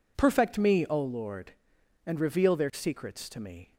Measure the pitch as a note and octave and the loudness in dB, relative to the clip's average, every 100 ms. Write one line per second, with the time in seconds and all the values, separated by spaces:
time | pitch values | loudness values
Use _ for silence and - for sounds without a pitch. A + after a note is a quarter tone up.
0 | _ - C#4+ - A#3 - G#3 F#3+ D3+ D3+ | _ 2 2 4 0 2 4 4 2 -2
1 | C3+ A#2+ G#2+ G2 F#2 _ _ _ _ _ | -2 -4 -6 -8 -12 _ _ _ _ _
2 | - E3 D#3 E3+ F#3 E3 C#3+ - E3 C#3 | -8 -2 0 4 4 4 0 -2 -6 -4
3 | G#2+ - - A#2 G2+ F2 F2+ | -10 -12 -14 -12 -12 -12 -18